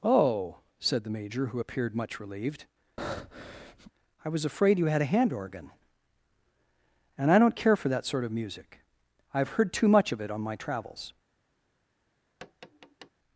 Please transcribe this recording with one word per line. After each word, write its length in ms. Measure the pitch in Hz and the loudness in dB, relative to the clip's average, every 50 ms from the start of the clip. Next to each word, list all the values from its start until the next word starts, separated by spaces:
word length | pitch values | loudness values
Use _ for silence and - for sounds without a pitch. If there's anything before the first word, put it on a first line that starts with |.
| - | 2
"Oh!" 560 | 214 262 247 165 131 113 104 92 85 - - _ _ _ _ | 4 4 4 4 4 0 -2 -6 -8 -10 -16 _ _ _ _
said 240 | - - 143 120 107 | -4 -2 -2 -2 -2
the 60 | 113 | -4
Major, 380 | 107 110 104 104 110 127 135 | -8 -6 -8 -8 -4 -4 -4
who 120 | 117 117 | -4 -4
appeared 380 | 120 117 - - 135 120 113 104 | -6 -8 -6 -4 -4 -4 -2 -2
much 260 | 117 113 - - - | -4 -6 -6 -8 -14
relieved. 460 | 107 98 98 101 110 139 151 - - _ _ _ _ _ _ - - - - 82 - - - - - - - - - - - _ - - _ _ _ _ _ _ - | -12 -12 -10 -6 -6 -6 -6 -8 -20 _ _ _ _ _ _ -10 -8 -8 -8 -8 -12 -16 -18 -20 -18 -18 -18 -20 -20 -20 -20 _ -20 -20 _ _ _ _ _ _ -6
"I 40 | 160 | -4
was 160 | 160 156 151 | -4 -2 -2
afraid 340 | 156 - - 202 196 208 180 | -4 0 2 4 4 6 4
you 60 | 165 | 4
had 160 | 156 151 147 | 2 2 2
a 40 | 147 | 2
hand 260 | 123 175 233 254 202 | 2 4 2 2 2
organ. 400 | 139 104 95 92 92 92 80 - - _ _ _ _ _ _ _ _ _ _ _ _ _ _ _ _ _ _ _ _ _ _ _ _ _ _ _ _ | 0 -4 -8 -10 -12 -14 -16 -16 -20 _ _ _ _ _ _ _ _ _ _ _ _ _ _ _ _ _ _ _ _ _ _ _ _ _ _ _ _
And 140 | - 139 151 | 0 4 6
I 80 | 175 214 | 6 6
don't 160 | 233 233 - | 6 4 2
care 200 | - - 226 214 | 2 4 4 4
for 140 | - - 139 | 4 2 -2
that 160 | 131 123 - | -2 -2 -4
sort 180 | - - 131 123 | -4 -4 -4 -2
of 80 | 113 | -2
music. 500 | 110 117 113 101 87 90 - _ - _ _ _ _ _ _ _ _ _ _ _ - | -4 -4 -6 -6 -10 -14 -18 _ -20 _ _ _ _ _ _ _ _ _ _ _ -2
I've 160 | 139 139 - | -2 -2 0
heard 240 | - - 226 180 - | 2 0 0 2 2
too 140 | - 226 | 2 6
much 240 | 208 208 208 196 - | 8 8 6 6 4
of 100 | 123 107 | -4 -6
it 100 | 107 101 | -6 -6
on 100 | 104 107 | -6 -6
my 140 | 107 110 110 | -4 -6 -6
travels." 580 | 107 - - 135 117 98 - - - - - _ _ _ _ _ _ _ _ _ _ _ _ _ _ _ _ _ _ _ _ _ _ _ _ _ _ - _ _ _ - - _ _ - _ _ _ - _ _ _ _ _ _ | -6 -6 -6 -6 -6 -6 -10 -14 -14 -16 -18 _ _ _ _ _ _ _ _ _ _ _ _ _ _ _ _ _ _ _ _ _ _ _ _ _ _ -20 _ _ _ -20 -20 _ _ -20 _ _ _ -20 _ _ _ _ _ _